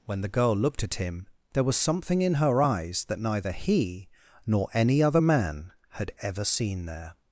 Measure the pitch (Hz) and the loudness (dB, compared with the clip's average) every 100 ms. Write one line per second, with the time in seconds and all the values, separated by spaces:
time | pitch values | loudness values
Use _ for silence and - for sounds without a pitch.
0 | - 98 98 123 120 101 135 - 107 - | -6 -6 -2 2 2 2 0 0 -4 -4
1 | 90 87 95 _ _ 139 127 - - 175 | -4 -6 -14 _ _ -2 2 4 4 0
2 | - 180 185 147 151 123 143 101 85 90 | 0 0 2 2 2 4 2 0 -2 -4
3 | - 92 110 107 95 87 - 202 98 90 | -2 -4 -2 -2 -4 -4 0 0 0 -6
4 | 92 _ _ - - 107 - 113 117 139 | -16 _ _ -12 -2 0 0 0 2 4
5 | 151 160 160 151 90 76 87 _ _ - | 4 4 4 2 0 -6 -14 _ _ -8
6 | 101 - 101 95 101 - 110 95 85 80 | -8 -6 -8 -2 2 2 0 -4 -8 -10
7 | 80 - _ | -14 -18 _